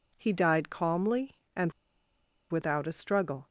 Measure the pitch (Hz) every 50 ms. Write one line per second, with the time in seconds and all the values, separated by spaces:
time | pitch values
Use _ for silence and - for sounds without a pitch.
0 | _ _ _ _ - 220 190 170 180 165 160 160 - - - - 180 165 165 180
1 | 190 214 240 254 269 269 - _ _ _ _ 185 180 165 - _ _ _ _ _
2 | _ _ _ _ _ _ _ _ _ _ 165 165 151 160 147 151 143 160 165 -
3 | - - 202 202 185 147 139 135 135 _